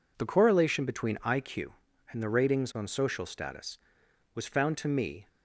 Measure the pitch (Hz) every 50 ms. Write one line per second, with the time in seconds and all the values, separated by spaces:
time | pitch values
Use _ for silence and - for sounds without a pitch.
0 | _ _ _ - - - - 277 214 233 202 175 165 151 - - 139 127 127 -
1 | - 113 107 - - 117 123 135 131 - - - 76 64 - _ _ _ _ _
2 | _ - - 117 110 107 110 123 131 135 139 135 131 120 - 117 104 95 - -
3 | 135 127 - - 90 - - - 78 69 67 - - - - _ _ _ _ _
4 | _ _ _ _ _ _ _ 113 110 - - 143 139 151 160 - - 147 143 135
5 | 110 76 71 95 101 _ _ _